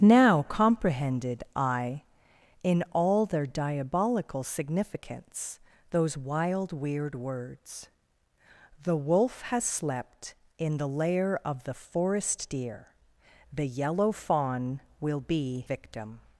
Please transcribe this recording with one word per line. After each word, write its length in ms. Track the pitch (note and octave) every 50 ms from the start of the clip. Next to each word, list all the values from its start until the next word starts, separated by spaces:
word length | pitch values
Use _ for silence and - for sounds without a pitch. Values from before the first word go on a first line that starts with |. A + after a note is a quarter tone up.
| G3+
Now 420 | G#3 A#3 B3+ C4 A#3+ F#3 D3+ C#3 -
comprehended 920 | - - G#3+ A3 A#3 - - F#3 C3+ B2 C#3+ C3+ B2+ B2 B2 B2 B2 A#2 - _ _
I, 500 | - C3+ C3 B2 B2 B2 B2 C3 D3 _ _ _ _ _ _ _ _ _ _ _ _ -
in 200 | F3+ F3+ E3+ F3 -
all 360 | - E3+ E3+ F#3 G3+ G#3+ A3
their 180 | G3+ - D3+ C#3+
diabolical 960 | C3+ - D#3+ C#3+ D3 D3 C#3+ C3+ C3 - F3 G3+ A#3 B3 G#3+ D#3+ - - C3+
significance, 1160 | B2+ - - - D3+ C#3 D#3+ F#3 G#3 - - - - - A#2+ - - _ - - - - - - - _ _ _ _ -
those 260 | - E3+ E3 D#3+ -
wild 560 | D3 B2+ C3+ D3 D#3 E3+ F3+ F#3 F#3+ F#3+ F3+ F3
weird 400 | C#3 C#3 D3 C#3+ D3 D3 D3 C#3
words: 760 | B2 B2 C3+ C3 B2 B2 B2+ C3+ - _ - - - - - _ _ _ _ _ _ _ _ _ _ _ _ - - - - - -
"The 140 | C#3+ F3+ E3+
wolf 480 | D3+ C#3 D3 E3+ F#3+ A#3 B3+ - - -
has 200 | - B3 A#3+ -
slept 680 | - - - - D3 C3 B2 - _ _ _ - - - _ _ _ _
in 200 | - E3 D#3 D3+
the 100 | C#3 D3
lair 520 | C#3 C#3 D3 D#3 E3+ F3+ F#3 F#3+ G3 G3 - -
of 200 | D3+ C#3+ C3 -
the 100 | - B2
forest 760 | - - - - E3+ F3 F#3+ G3+ G#3 G3 - - - -
deer 480 | - C#3+ C3+ B2 A#2+ G#2 - - - _ _ _ _ _ _ _ - - - - -
the 160 | - D#3 D3
yellow 460 | C3+ A#2+ C3+ C#3 D3 E3 F#3 G3+ G#3+ G#3
fawn 680 | - - - E3+ D3+ C#3 C3 B2+ B2 B2 B2+ C3 C#3 - _ - _
will 180 | D3+ D3+ D3 C#3+
be 480 | B2 - E3 D#3+ C#3 C3 B2 B2+ A#2+
victim!" 560 | - C#3 - - - - A#2 G#2+ G#2+ A2+ A#2 - - _